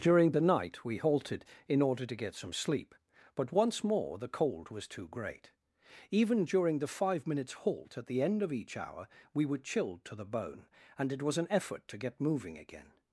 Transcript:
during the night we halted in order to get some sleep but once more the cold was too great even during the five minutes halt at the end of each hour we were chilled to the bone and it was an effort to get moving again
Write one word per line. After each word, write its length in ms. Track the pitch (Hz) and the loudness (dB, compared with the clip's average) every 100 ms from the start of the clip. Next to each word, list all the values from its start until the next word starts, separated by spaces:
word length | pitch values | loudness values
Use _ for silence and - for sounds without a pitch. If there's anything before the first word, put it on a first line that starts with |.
during 300 | 170 175 165 | 8 8 8
the 120 | 147 | 6
night 440 | 170 156 90 - | 6 4 0 -8
we 140 | 120 107 | -6 0
halted 460 | 156 147 - 95 - - - | 2 2 0 -8 -8 -20 0
in 160 | 143 | 2
order 240 | 139 123 123 | 4 0 -4
to 80 | |
get 180 | 117 104 | -6 -6
some 200 | - 98 | -8 -8
sleep 420 | - - 147 - - _ _ - | -4 -2 -2 -4 -20 _ _ -10
but 160 | - 131 | -4 0
once 320 | 180 233 - | 2 2 0
more 340 | 208 208 76 90 | -2 0 -2 -8
the 120 | 123 | -10
cold 400 | - 151 85 - | 0 0 0 -10
was 180 | 107 - | -12 -12
too 220 | - 85 | -12 -10
great 420 | 117 101 - - _ _ _ - - - | -8 -8 -10 -20 _ _ _ -20 -20 -2
even 360 | 202 220 233 | 0 2 2
during 340 | 165 190 170 151 | 2 4 4 2
the 80 | 143 | -2
five 400 | - 190 175 160 | -2 0 0 0
minutes 380 | 143 123 - | -2 -4 -2
halt 320 | 214 135 69 - | -2 -2 -8 -12
at 100 | 113 | -4
the 160 | 127 | 0
end 180 | 151 214 | 2 2
of 120 | 196 | -2
each 240 | 127 - - | -4 -6 -8
hour 320 | 73 78 98 - - | -8 -10 -14 -18 -4
we 100 | 147 | 0
were 140 | 151 139 | 0 -2
chilled 460 | - 226 127 90 | -2 -2 -2 -6
to 100 | - | -12
the 100 | 104 | -12
bone 440 | 98 113 87 67 - - - - | -6 -4 -4 -10 -18 -20 -20 -4
and 140 | 139 | -2
it 100 | 135 | 0
was 160 | 143 151 | 0 0
an 120 | 170 | 2
effort 380 | 202 - - - | 0 0 -10 -10
to 80 | 104 | -8
get 240 | 120 - | -8 -2
moving 360 | 147 147 92 80 | 0 0 -4 -14
again 360 | - 78 - _ _ | -16 -18 -20 _ _